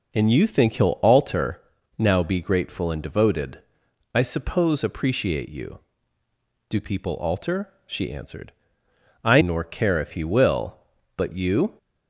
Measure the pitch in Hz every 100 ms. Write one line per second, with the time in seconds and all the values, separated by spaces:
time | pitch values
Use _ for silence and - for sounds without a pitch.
0 | _ 110 110 123 220 - 117 - 98 -
1 | 107 131 - 87 67 - _ _ _ -
2 | 107 92 82 92 87 92 - - 85 80
3 | 76 104 110 78 69 - _ _ _ _
4 | _ 120 127 151 - - 170 151 110 -
5 | 143 - 98 73 - 73 50 - _ _
6 | _ _ _ _ _ _ _ 104 - 98
7 | 92 - 82 92 - 185 202 _ _ -
8 | 95 71 - - - _ _ _ _ _
9 | _ _ 110 131 90 82 85 - 107 85
10 | 71 87 80 110 113 65 55 - _ _
11 | _ - 85 90 90 104 208 - _ _